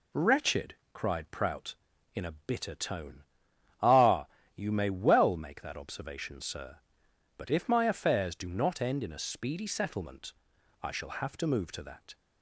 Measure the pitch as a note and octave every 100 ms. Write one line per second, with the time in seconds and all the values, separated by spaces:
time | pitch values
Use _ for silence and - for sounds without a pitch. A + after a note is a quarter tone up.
0 | _ C#3 F3+ C#4 - - - - _ -
1 | G#2 E2 D2+ - G2 C#2+ - - _ _
2 | _ - F2 D2+ - A#2+ - D#2 - F2+
3 | D2 C2+ - _ _ _ _ _ A#2 C3
4 | A#2+ F2 C#2 _ _ - G#2 G#2 G2+ F#2
5 | A#2 A#3+ D3 F2 D2 C#2+ D#2 D2 C#2+ -
6 | D2 C#2 - C#2 - D2+ C2 C2+ _ _
7 | _ _ _ - - D#3+ - A#3 A3+ -
8 | F3 A#2 F#2 - F2+ F#2 D#3 - B2 C#3
9 | G2 D2+ - - B2 E3 G#3+ - - G#2
10 | D2+ C2 - _ _ _ _ _ D2 -
11 | D#2 - C#3 - E3 B2 E2+ - C#2+ -
12 | - - _ _